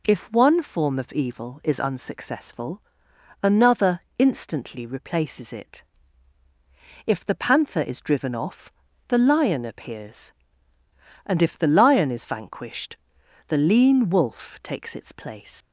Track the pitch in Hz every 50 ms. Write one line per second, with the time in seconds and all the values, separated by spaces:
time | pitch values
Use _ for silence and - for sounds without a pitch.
0 | _ - 208 - - - 214 233 247 285 320 349 302 - - 170 156 143 135 131
1 | 123 - - 151 135 123 120 - 117 120 127 151 - 160 139 - - 139 135 123
2 | - - 139 - - - 120 - - - - - 120 127 185 - _ _ _ _
3 | _ _ _ _ _ _ - _ - 196 202 208 240 247 240 - 202 185 175 175
4 | _ _ _ - 262 269 - - - - 170 139 - - - 127 120 117 127 127
5 | _ - - 170 156 - - - 120 - 123 107 - _ - - _ _ _ _
6 | _ _ _ _ _ _ _ _ _ _ _ _ _ _ _ _ _ - - -
7 | _ - 208 - - - 190 _ - - 254 311 302 - - 170 143 - 123 -
8 | _ - 147 131 - 127 123 113 123 170 - - - - _ _ _ _ _ _
9 | _ - 247 240 240 262 294 320 311 220 160 127 120 117 - - - 127 113 110
10 | 107 104 - - - - _ _ _ _ _ _ _ _ _ _ _ _ _ _
11 | _ - - - _ - 190 165 175 160 - - 170 147 147 185 233 277 285 220
12 | 156 131 123 117 - - 120 110 110 - - - 120 117 - - - - - _
13 | _ _ _ _ _ _ _ _ _ _ 156 143 147 165 208 240 254 269 269 262
14 | 240 175 180 190 139 113 - - - - - - - - 143 - - - - -
15 | _ - - - - 135 110 104 _ - - - _ _